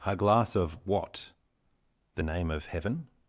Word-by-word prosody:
'A 100 0 0
glass 105 +4 +5
of 85 -5 0
what, - - -2 0.8
the - - -1
name 80 +1 -1
of 75 0 -4
Heaven?' 120 - -4
90 Hz, 145 wpm, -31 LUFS, 80-105 Hz, 0.8 s, glass